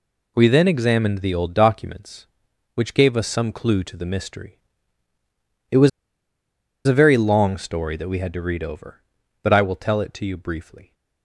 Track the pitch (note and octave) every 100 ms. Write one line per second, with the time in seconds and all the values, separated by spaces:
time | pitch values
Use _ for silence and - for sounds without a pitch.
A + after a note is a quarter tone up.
0 | _ _ _ - A#2 C3+ F#3 C#3+ A#2 A2+
1 | G#2+ G2+ F#2+ F2 F2 F2 F#2 G#2+ - -
2 | - - _ _ _ _ _ - A#2 -
3 | C#3 A#2 G#2 - A#2 - A#2 G2+ F2+ F2
4 | F2 F#2 - - F#2+ _ _ _ _ _
5 | _ _ _ _ _ _ _ C3 C#3 _
6 | _ _ _ _ _ _ _ _ C3+ C3
7 | D3+ B2+ G#2+ G#2+ G2+ F#2+ - E2+ D#2+ E2
8 | F2+ F#2 F#2 F2 F2 E2 D#2+ D2+ - _
9 | _ _ _ _ G#2 G2+ G2 F#2 - G#2+
10 | G2 - G2+ F2+ F2 D#2+ - - - _
11 | _ _